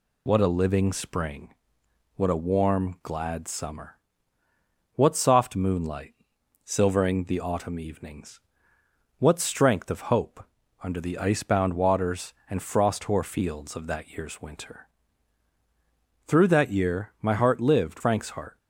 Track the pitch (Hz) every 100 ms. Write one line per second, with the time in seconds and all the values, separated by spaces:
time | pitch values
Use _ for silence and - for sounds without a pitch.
0 | _ _ - 107 95 87 92 98 98 -
1 | - 92 80 71 76 _ _ _ _ _
2 | _ - 95 85 85 98 98 95 92 87
3 | - 78 82 82 80 - 78 76 - _
4 | _ _ _ _ _ _ _ _ _ -
5 | 147 160 - 127 - 98 95 92 80 71
6 | - _ _ _ _ _ - - 98 95
7 | 92 95 87 90 87 87 - 85 80 78
8 | 76 73 - - _ _ _ _ _ _
9 | _ _ 135 175 - - 135 98 - -
10 | - 113 76 - - _ _ _ 92 85
11 | 87 87 95 104 - 98 95 87 92 95
12 | 90 90 - _ _ 95 - 107 101 -
13 | - 101 85 - 90 76 71 82 80 78
14 | - - 78 - 76 76 - - _ _
15 | _ _ _ _ _ _ _ _ _ _
16 | _ _ - 151 190 156 143 98 92 87
17 | 104 _ 107 104 120 123 120 139 90 -
18 | 123 107 - - 76 _